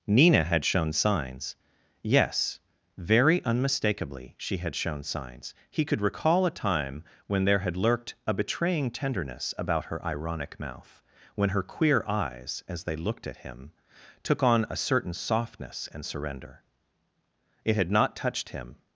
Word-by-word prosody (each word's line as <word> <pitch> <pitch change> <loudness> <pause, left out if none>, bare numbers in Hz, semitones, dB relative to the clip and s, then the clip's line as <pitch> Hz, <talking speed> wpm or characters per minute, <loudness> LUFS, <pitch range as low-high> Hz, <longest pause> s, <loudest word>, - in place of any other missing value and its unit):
Nina 135 - +8
had 80 -2 +1
shown 80 -4 +2
signs. 75 -9 0 0.5
Yes, - - +3 0.4
very 125 - +5
unmistakably 105 - 0
she 95 - -3
had 85 -4 -5
shown 75 -1 -3
signs. 65 -5 -7 0.2
He 155 - 0
could 110 - -1
recall 160 - +3
a 175 - +2
time 75 - -2 0.2
when 95 -1 +1
there 100 0 +5
had 90 -2 -3
lurked 120 +4 +1
a 110 - +1
betraying 160 - 0
tenderness 105 - -4
about - - -1
her 80 - -7
ironic 80 -2 -5
mouth; - - -11 0.3
when 100 0 +2
her 95 0 +1
queer 150 - +2
eyes, 65 - -3
as 85 -1 -7
they 80 - -2
looked 80 +2 -4
at - - -11
him, 65 +4 -13 0.5
took - - +1
on 115 -3 +5
a - - -5
certain 125 -10 +1
softness 115 +6 -3
and - - -10
surrender. 70 -2 -7 1.0
It 110 - +2
had 95 -3 +1
not 105 +1 +4
touched - - -3
him. - - -10
95 Hz, 150 wpm, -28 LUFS, 75-115 Hz, 1.0 s, Nina